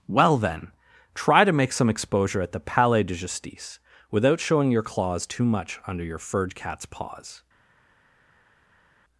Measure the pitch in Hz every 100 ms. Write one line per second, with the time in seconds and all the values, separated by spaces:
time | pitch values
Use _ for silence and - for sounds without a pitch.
0 | - 101 165 139 101 80 - _ _ _
1 | _ - - 156 202 151 127 - 120 107
2 | - 101 98 101 87 113 - - 123 113
3 | 92 87 90 - - - - - _ -
4 | _ 107 127 165 - 156 139 117 107 -
5 | 92 87 - - 120 107 - - - 90
6 | 85 80 - 101 92 - - 78 - -
7 | - - - - _ _ _ _ _ _
8 | _ _ _ _ _ _ _ _ _ _
9 | _